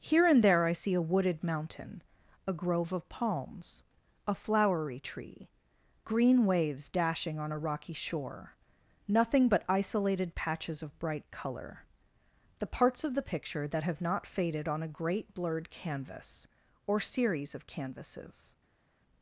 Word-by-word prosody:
Here 330 Hz, +3 st, +6 dB
and 305 Hz, -8 st, +9 dB
there 175 Hz, -5 st, +7 dB
I 165 Hz, -, +3 dB
see 180 Hz, +2 st, 0 dB
a 180 Hz, -, +3 dB
wooded 180 Hz, 0 st, +1 dB
mountain, 160 Hz, -2 st, -4 dB, 0.5 s
a 190 Hz, -, 0 dB
grove 170 Hz, 0 st, -1 dB
of 180 Hz, -2 st, -4 dB
palms, 235 Hz, -2 st, -4 dB, 0.4 s
a 205 Hz, -, +1 dB
flowery 185 Hz, -11 st, +2 dB
tree, -, -, -10 dB, 0.6 s
green 235 Hz, +1 st, +6 dB
waves 150 Hz, -6 st, +1 dB
dashing 165 Hz, -2 st, 0 dB
on 150 Hz, 0 st, -4 dB
a 150 Hz, -, -4 dB
rocky 150 Hz, +1 st, -4 dB
shore, 155 Hz, -4 st, -4 dB, 0.5 s
nothing 230 Hz, +5 st, +5 dB
but 210 Hz, -, +4 dB
isolated 195 Hz, -2 st, +1 dB
patches 160 Hz, 0 st, -3 dB
of 150 Hz, -3 st, -11 dB
bright 155 Hz, -3 st, -5 dB
color, -, -, -9 dB, 0.7 s
the -, -, -3 dB
parts 250 Hz, +3 st, +2 dB
of 305 Hz, -4 st, -1 dB
the 275 Hz, -, +1 dB
picture 155 Hz, -, -4 dB
that 155 Hz, +1 st, -2 dB
have 170 Hz, -1 st, -3 dB
not 175 Hz, +4 st, -1 dB
faded 165 Hz, -4 st, -2 dB
on 155 Hz, 0 st, -1 dB
a 160 Hz, -, -4 dB
great 175 Hz, +7 st, -4 dB
blurred 165 Hz, -2 st, -3 dB
canvas, 140 Hz, -6 st, -7 dB, 0.4 s
or 205 Hz, +1 st, +3 dB
series 190 Hz, -, 0 dB
of -, -, -12 dB
canvases. 130 Hz, -4 st, -9 dB
170 Hz, 145 wpm, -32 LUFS, 155-205 Hz, 0.7 s, and